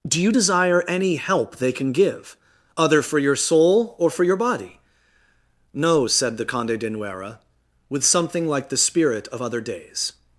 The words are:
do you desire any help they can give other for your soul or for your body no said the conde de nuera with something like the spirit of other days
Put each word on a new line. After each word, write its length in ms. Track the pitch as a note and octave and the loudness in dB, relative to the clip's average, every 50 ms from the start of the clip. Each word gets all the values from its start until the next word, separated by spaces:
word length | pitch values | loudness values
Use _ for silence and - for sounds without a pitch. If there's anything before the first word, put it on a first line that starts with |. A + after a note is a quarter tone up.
| _ | _
do 140 | C3+ - E3 | -2 0 2
you 100 | F3+ A3 | 2 2
desire 540 | A3 B3+ G3 F#3 F#3 F3+ F3+ F3+ F3 F3 F3 | 2 2 2 2 2 2 2 4 2 2 2
any 300 | - F3 F#3 F#3+ F#3+ E3 | 0 -2 -2 0 0 -2
help 400 | C3+ - - F#3+ D#3 A2+ - - | -2 -2 -2 0 0 0 -4 -4
they 140 | - B2 B2+ | -2 -2 -2
can 200 | B2+ - C#3 C3+ | -2 -2 -4 -2
give 460 | B2 D#3 G3 D#3+ A2+ - - - - _ _ _ _ _ _ _ _ | 2 2 2 2 0 -6 -16 -20 -20 _ _ _ _ _ _ _ _
other 260 | - D#3+ D3+ D#3 D3+ | 0 2 4 4 2
for 160 | D3 - D3+ D3+ | 2 0 -2 0
your 180 | C#3 C#3 C#3 | 2 0 0
soul 580 | - - - E3 D#3 D#3+ F3 F#3+ A3+ A#3 A3 - - | 0 0 2 4 6 6 6 4 4 2 -2 -4 -2
or 120 | F3 D#3+ | -2 0
for 140 | - - F3 | 2 0 0
your 120 | F3 G3 | 0 2
body 420 | F#3+ A3+ B3 A#3+ - G2 F3 - _ _ _ _ _ _ _ _ _ _ _ _ _ _ _ _ _ _ _ | 0 0 -2 -2 -4 -8 -14 -18 _ _ _ _ _ _ _ _ _ _ _ _ _ _ _ _ _ _ _
no 340 | - C#3 D#3 E3 E3 D3+ B2+ | -6 -2 0 2 2 2 2
said 300 | G#2+ - - C3+ A#2+ A2+ | 0 0 0 0 -2 -4
the 80 | A2 A#2 | -4 -6
conde 340 | - C3 B2 A#2 A2+ A2+ G#2+ | -4 -4 -4 -2 -2 -4 -4
de 120 | A2+ A2 | -4 -8
nuera 500 | A2 G#2+ G#2 G2+ F#2+ F#2 F#2+ G#2 A2+ - _ _ _ _ _ _ _ _ _ _ | -8 -8 -8 -10 -10 -12 -12 -14 -16 -18 _ _ _ _ _ _ _ _ _ _
with 160 | C3+ C#3 B2+ | -6 -2 0
something 420 | - - F3 E3+ D#3+ - F3 E3 | 2 2 2 0 0 -2 -2 -2
like 220 | D#3 D3 C#3 B2+ - | 0 -2 -2 -2 -4
the 80 | C#3 | -2
spirit 500 | C3 - - - E3+ D#3+ C#3 A2+ G#2+ - - | -2 -2 0 2 2 2 2 0 -2 -6 -10
of 140 | - A#2 | -10 -8
other 200 | B2 A#2 A#2 A#2 | -6 -4 -4 -6
days 520 | A2 A#2 G2 E2+ - - - - - - - _ _ _ _ | -6 -6 -10 -10 -12 -12 -8 -8 -8 -8 -8 _ _ _ _